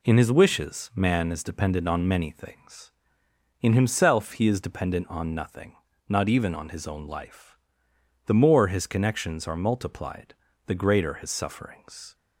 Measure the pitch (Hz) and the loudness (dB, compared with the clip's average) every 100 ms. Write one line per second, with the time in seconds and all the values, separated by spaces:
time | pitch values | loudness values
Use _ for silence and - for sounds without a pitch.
0 | - 117 117 139 196 - 71 - - 95 | 6 4 6 4 4 2 -6 -10 -10 -2
1 | 92 87 85 82 - - 101 90 85 85 | 0 2 -2 -4 -8 -2 0 0 0 0
2 | 90 92 78 - - - _ - - _ | 0 0 -2 -10 -18 -18 _ -20 -20 _
3 | _ _ _ _ _ _ 117 117 123 - | _ _ _ _ _ _ 2 4 2 4
4 | 175 117 - - 110 98 92 - 92 90 | 4 4 -2 0 0 0 -4 -6 -4 -4
5 | 87 82 82 80 76 - - _ _ _ | -4 -8 -6 -6 -10 -14 -18 _ _ _
6 | _ 101 101 123 104 80 78 80 78 76 | _ 0 2 2 0 -6 -10 -12 -10 -12
7 | 73 76 - - - _ _ _ _ _ | -10 -12 -12 -20 -20 _ _ _ _ _
8 | _ _ - 110 151 151 98 92 - 95 | _ _ 0 4 6 6 4 0 -4 -2
9 | 104 - 85 80 82 82 101 123 - - | -2 -4 -8 -8 -8 -4 -4 -4 -8 -10
10 | 69 - - _ _ _ - 90 98 101 | -12 -12 -20 _ _ _ -8 -2 2 2
11 | 78 69 - - 76 - - - - - | 0 -6 -10 -8 -8 -12 -20 -20 -20 -20
12 | - _ _ _ | -20 _ _ _